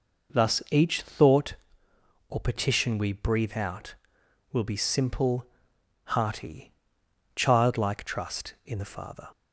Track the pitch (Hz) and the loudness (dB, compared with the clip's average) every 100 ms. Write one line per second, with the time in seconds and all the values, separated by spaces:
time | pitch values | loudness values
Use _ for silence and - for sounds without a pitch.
0 | _ _ _ 131 110 - - 147 170 - | _ _ _ 2 2 0 0 2 4 0
1 | - - 143 139 - - _ - _ _ | -8 6 8 8 2 -14 _ -20 _ _
2 | _ _ _ - - - - 123 117 107 | _ _ _ -4 -4 -2 0 0 0 0
3 | 101 98 117 113 107 107 98 92 - - | -2 -2 0 0 0 -2 -4 -6 -16 -20
4 | _ _ _ _ _ 127 110 101 - - | _ _ _ _ _ -4 -2 -4 -2 -2
5 | 131 - 131 123 - _ _ _ _ _ | -2 0 0 -2 -6 _ _ _ _ _
6 | - - 107 - - 78 - _ _ _ | -4 -2 -2 -4 -12 -16 -20 _ _ _
7 | _ _ _ - 131 120 120 120 101 101 | _ _ _ -4 2 4 4 2 -2 -4
8 | - - 87 - - - - 110 98 - | -8 -8 -8 -10 -12 -18 -10 -8 -8 -12
9 | - - - _ _ | -14 -14 -18 _ _